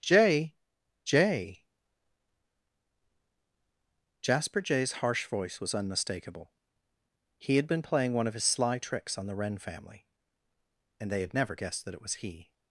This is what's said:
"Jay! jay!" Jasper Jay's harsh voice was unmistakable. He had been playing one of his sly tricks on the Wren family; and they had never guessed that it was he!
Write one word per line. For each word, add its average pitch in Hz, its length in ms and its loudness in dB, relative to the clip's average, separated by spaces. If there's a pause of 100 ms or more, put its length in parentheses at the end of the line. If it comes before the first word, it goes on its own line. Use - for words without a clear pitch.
"Jay! 170 540 6 (480)
jay!" 139 600 2 (2500)
Jasper 151 400 0
Jay's 131 320 0
harsh 120 320 -2
voice 95 340 -6
was 92 140 -6
unmistakable. 95 760 -6 (880)
He - 180 0
had 143 120 4
been 165 140 -2
playing 127 320 0
one 117 140 2
of 110 60 -2
his 113 100 -6
sly 123 340 2
tricks - 400 -6
on 98 80 -8
the 101 100 -6
Wren 104 220 -4
family; - 480 -14 (920)
and 104 120 -4
they 101 100 0
had 90 120 -4
never 131 220 0
guessed - 300 -8
that 95 80 -8
it - 80 -14
was - 140 -6
he! 85 360 -12 (180)